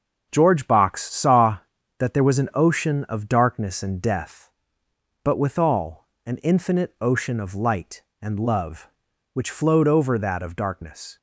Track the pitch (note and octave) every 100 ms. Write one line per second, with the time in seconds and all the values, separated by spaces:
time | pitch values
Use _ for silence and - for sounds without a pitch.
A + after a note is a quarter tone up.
0 | _ _ _ C#3+ E3+ E3+ - A2 F#2+ -
1 | - - D3 B2 A2+ G2+ _ _ _ _
2 | B2 C#3+ C3+ C3 C3+ - E3 E3 D#3+ C#3+
3 | C3 A2+ G#2 A#2+ B2 - G2+ - G2 F#2
4 | A2+ F#2+ D2+ - _ _ _ _ _ _
5 | _ _ - A2+ C#3 - E3 A2+ D#2+ E2
6 | _ _ A#2 B2 D#3 F3+ - F3+ F3+ _
7 | A#2+ B2+ - A#2 G2 G2 A#2 G2+ - -
8 | _ _ G#2+ G#2 A#2 G#2+ E2 D#2+ - _
9 | _ _ _ C3+ - - D3+ D#3+ D3+ D#3+
10 | C3 A#2 G2+ F2+ F2 E2+ G2+ F2+ D#2+ -
11 | - -